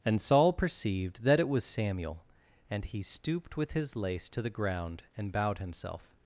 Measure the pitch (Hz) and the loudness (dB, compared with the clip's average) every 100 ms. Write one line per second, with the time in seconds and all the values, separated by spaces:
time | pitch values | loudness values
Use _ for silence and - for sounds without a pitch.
0 | 117 107 - 143 170 175 180 - 107 95 | 4 2 6 8 8 4 0 0 0 0
1 | 92 - 117 151 170 135 - - 107 92 | -2 0 4 4 4 0 0 -2 -2 -2
2 | 80 76 - _ _ _ _ 104 - 107 | -4 -8 -16 _ _ _ _ -6 -4 -6
3 | 95 - - 170 - - 151 160 147 120 | -8 -6 -4 -4 -4 -6 -2 -2 -4 -4
4 | 95 90 - - 113 110 101 90 85 85 | -2 -4 -4 -6 -6 -2 -2 0 -4 -8
5 | - - 101 101 104 101 92 82 92 82 | -12 -8 -4 0 0 -2 -6 -6 -8 -10
6 | - _ | -14 _